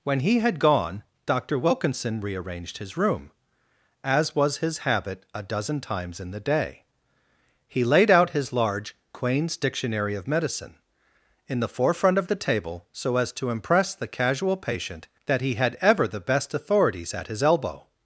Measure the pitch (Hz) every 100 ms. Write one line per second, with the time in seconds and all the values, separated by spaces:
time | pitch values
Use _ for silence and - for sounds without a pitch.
0 | - 135 151 240 233 160 151 139 82 101
1 | _ _ - 127 - 139 156 262 147 131
2 | 117 110 101 95 92 87 87 - 98 156
3 | 208 104 71 _ _ _ _ _ _ _
4 | 135 135 160 147 143 139 165 156 143 107
5 | 95 95 _ 107 101 107 107 151 - 98
6 | 90 85 90 101 120 151 80 - _ _
7 | _ _ _ _ _ _ _ 135 120 156
8 | 214 175 175 147 135 123 110 101 110 -
9 | _ - 123 135 165 - 135 - 127 107
10 | 104 101 92 151 156 - - - _ _
11 | _ _ _ _ - 127 113 - 131 170
12 | 190 190 180 196 - 110 85 85 _ -
13 | 131 123 120 - 127 113 - 175 190 -
14 | 113 - 127 135 190 190 - 92 - 82
15 | - _ - 131 135 117 123 - 190 202
16 | 113 104 110 135 - 143 - 208 147 95
17 | - - - 107 143 165 107 71 _ _